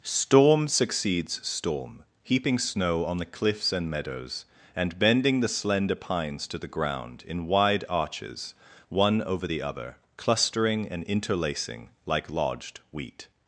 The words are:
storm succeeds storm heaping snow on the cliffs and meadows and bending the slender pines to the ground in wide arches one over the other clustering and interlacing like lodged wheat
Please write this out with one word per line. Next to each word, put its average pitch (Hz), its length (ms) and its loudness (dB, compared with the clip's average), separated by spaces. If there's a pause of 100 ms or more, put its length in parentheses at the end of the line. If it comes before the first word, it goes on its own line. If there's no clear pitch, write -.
storm 147 640 6
succeeds 95 800 0
storm 65 560 -4 (200)
heaping 131 340 0
snow 85 480 0
on 87 120 -2
the 87 80 -4
cliffs - 460 0
and 87 160 -2
meadows 69 580 -6 (300)
and 90 220 -2
bending 127 440 4
the 117 60 2
slender 98 460 0
pines 78 540 -4
to 87 100 -8
the 78 100 -10
ground 69 600 -6
in 85 180 -6
wide 98 420 4
arches - 680 -6 (340)
one 104 320 2
over 90 260 -4
the 80 160 -2
other 65 360 -8 (180)
clustering 110 720 0
and 85 180 -6
interlacing 82 840 -4 (160)
like 78 260 -2
lodged 69 480 -4 (140)
wheat 71 340 -10 (200)